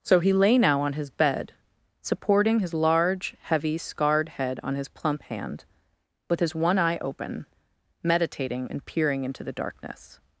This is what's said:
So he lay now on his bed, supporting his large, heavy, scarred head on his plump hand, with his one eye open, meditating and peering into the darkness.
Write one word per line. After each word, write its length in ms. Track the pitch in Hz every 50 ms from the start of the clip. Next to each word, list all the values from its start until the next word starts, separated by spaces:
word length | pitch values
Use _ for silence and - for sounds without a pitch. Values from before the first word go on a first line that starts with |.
| _
So 160 | - 190 175
he 140 | 165 196 190
lay 240 | 190 196 208 247
now 240 | 262 214 156 143 139
on 120 | 143 143 139
his 180 | 151 147 139
bed, 420 | _ - 156 143 135 - - - _ _ _ _ _ _ _ _ _ _
supporting 580 | - - - - - - 202 202 208 220 226 226
his 140 | 190 165 165
large, 640 | 160 156 160 160 165 170 180 190 185 - - - _ -
heavy, 340 | - 165 151 156 156 156
scarred 520 | 165 - - - - 151 147 151 151 156 160
head 300 | - - 135 127 131 - -
on 120 | 139 135
his 140 | 139 139 -
plump 340 | _ - - 156 147 147 -
hand, 420 | - 117 104 - - - - - _ _ _ _ _ _ _ _ _ _ _ _
with 120 | _ 170 -
his 160 | 175 156 -
one 240 | 160 160 170 196 196
eye 180 | 175 165 170 -
open, 460 | - 135 - - - - - - 156 _ _ _ _ _ _ _ _ _ _ _
meditating 680 | - 170 165 170 175 151 - - 175 123 123 127 127 -
and 120 | - 143 -
peering 400 | - - 165 156 147 139 135 131
into 200 | 127 135 - -
the 100 | 135 -
darkness. 680 | - - - - - - - - - - - - _ _ _ _ _